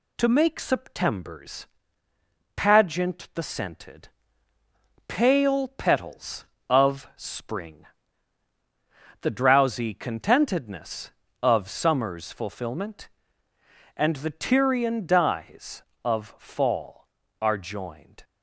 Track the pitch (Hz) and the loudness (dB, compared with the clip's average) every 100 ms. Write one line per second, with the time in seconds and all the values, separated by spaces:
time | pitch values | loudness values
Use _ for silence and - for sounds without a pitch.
0 | _ - 233 254 320 - - 262 - - | _ 0 4 4 4 0 -4 -4 -4 -2
1 | 160 101 87 78 71 - - _ _ _ | 0 0 -8 -14 -14 -16 -18 _ _ _
2 | _ _ _ _ _ - 202 208 190 160 | _ _ _ _ _ -4 4 4 4 -2
3 | 180 180 - - 160 - 95 82 - 76 | -4 -4 -10 -10 -8 -6 -6 -8 -18 -20
4 | - _ _ _ _ _ _ _ _ _ | -20 _ _ _ _ _ _ _ _ _
5 | - - 240 277 277 277 269 - - 143 | -12 0 2 4 2 0 -4 -2 0 0
6 | 87 - - - - _ _ 131 139 139 | -2 -14 -14 -14 -16 _ _ 4 4 2
7 | - - - - - 104 82 78 78 _ | -14 -16 -14 -14 -8 -8 -8 -16 -20 _
8 | _ _ _ _ _ _ _ _ _ _ | _ _ _ _ _ _ _ _ _ _
9 | - _ 143 110 131 139 135 117 113 101 | -20 _ -6 2 6 6 4 0 -6 -6
10 | 123 113 - 262 294 175 113 87 - - | -6 -4 2 4 4 -2 -4 -12 -12 -14
11 | - _ _ _ 127 113 95 - 170 147 | -14 _ _ _ 2 2 0 -2 0 0
12 | 110 85 - - 110 - 117 139 208 208 | -2 -8 -14 -8 -8 -6 -6 -6 -8 -12
13 | - _ _ _ _ _ _ _ - - | -20 _ _ _ _ _ _ _ -20 -2
14 | 151 147 151 - - 262 269 254 233 233 | 0 0 -6 -6 0 2 2 0 -2 -4
15 | 165 180 151 82 - - - - _ _ | 2 4 4 -2 -8 -20 -18 -18 _ _
16 | 123 113 107 - - - 131 92 76 - | -2 -2 -4 -20 -14 -2 0 0 -6 -20
17 | _ _ _ _ 110 107 90 104 92 78 | _ _ _ _ -2 -2 -6 -8 -10 -12
18 | - - - _ | -20 -20 -20 _